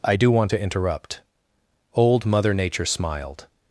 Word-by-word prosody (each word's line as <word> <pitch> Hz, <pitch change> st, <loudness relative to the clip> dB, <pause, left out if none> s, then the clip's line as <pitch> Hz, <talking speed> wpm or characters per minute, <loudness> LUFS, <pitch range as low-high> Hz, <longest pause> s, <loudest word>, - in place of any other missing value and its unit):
I 100 Hz, -, +3 dB
do 120 Hz, +5 st, +4 dB
want 110 Hz, -3 st, +2 dB
to 110 Hz, -1 st, 0 dB
interrupt." 95 Hz, -2 st, -4 dB, 0.7 s
Old 120 Hz, 0 st, +3 dB
Mother 105 Hz, -1 st, +2 dB
Nature 95 Hz, -2 st, -2 dB
smiled. 75 Hz, -4 st, -5 dB
105 Hz, 145 wpm, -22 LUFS, 95-115 Hz, 0.7 s, do